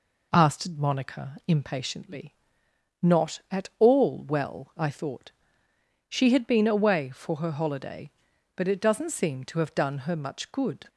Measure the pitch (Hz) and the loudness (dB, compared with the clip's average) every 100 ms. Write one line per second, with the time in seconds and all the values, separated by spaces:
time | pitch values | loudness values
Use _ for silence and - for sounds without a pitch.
0 | _ _ _ 175 151 - 190 151 143 139 | _ _ _ 4 4 2 -10 -4 -2 -2
1 | 131 - 135 143 - 151 131 139 127 - | -8 -12 -12 -10 0 0 0 -8 -6 -10
2 | - 139 156 _ _ _ _ _ _ _ | -14 -16 -18 _ _ _ _ _ _ _
3 | 175 170 160 - _ 190 - _ 220 277 | 4 4 2 -6 _ -8 -8 _ 6 8
4 | 190 135 139 147 135 80 131 - 151 - | 4 0 -4 -2 -2 -8 -14 -4 -4 -4
5 | 156 123 - _ _ _ _ _ _ _ | -8 -8 -16 _ _ _ _ _ _ _
6 | _ - 262 262 233 233 214 208 208 175 | _ 2 4 4 2 2 4 4 2 2
7 | 131 131 - 151 170 143 160 139 - 82 | -2 -10 -8 -4 -4 -2 -4 -4 -10 -14
8 | 151 _ _ _ _ - 185 196 220 214 | -16 _ _ _ _ -4 -2 2 2 0
9 | 330 - 165 131 131 160 156 - 143 139 | -4 -4 -4 -4 -6 -2 -2 0 -2 -2
10 | 135 165 139 - - - 247 135 - | -4 -4 -6 -10 -10 -6 -6 -6 -16